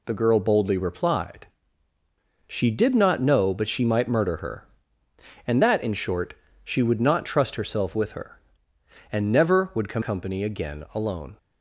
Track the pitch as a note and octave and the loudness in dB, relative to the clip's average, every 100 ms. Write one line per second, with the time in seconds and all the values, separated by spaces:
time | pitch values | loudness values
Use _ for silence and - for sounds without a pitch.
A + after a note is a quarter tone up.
0 | - G#2+ A2+ A2+ G2+ G#2+ G2 F#2+ F2+ - | -6 0 4 4 4 2 4 0 -2 -2
1 | E3+ B2+ E2 - - _ _ _ _ _ | 0 0 -4 -12 -20 _ _ _ _ _
2 | _ _ _ _ _ - B2 A2 B3+ B3+ | _ _ _ _ _ -2 0 2 2 4
3 | G3 E3 C3 C3 G2 F#2+ G#2+ - A#2 A#2 | 2 2 2 4 2 0 -4 -2 0 2
4 | B2 A#2 F#2 E2 D2+ A1 _ _ _ _ | 0 0 0 -4 -8 -12 _ _ _ _
5 | _ _ - - - A#2+ A3+ A3 A#2+ G2+ | _ _ -20 -12 -2 2 4 2 -2 -4
6 | - F2+ F2 - _ _ - - A#2 A2+ | -4 -4 -4 -10 _ _ -6 0 0 2
7 | B2+ E3+ - D3+ C3 - G#2 G#2+ F#2+ A2 | 2 0 0 0 0 -4 -6 -4 -2 -2
8 | G#2 - - - _ _ _ _ _ - | -4 -6 -14 -18 _ _ _ _ _ -20
9 | - G#2+ G#2 A#2+ E3 F#3 F#3+ A2 G2+ A2+ | -6 -2 2 4 4 2 0 -4 -2 -4
10 | A#2 G2 F#2+ F#2+ G#2+ G2+ D#2+ D2 - A2 | -4 -4 -4 -4 -4 -4 -8 -8 -8 -6
11 | G#2+ F2 C#2 G#2+ _ _ | -4 -6 -10 -16 _ _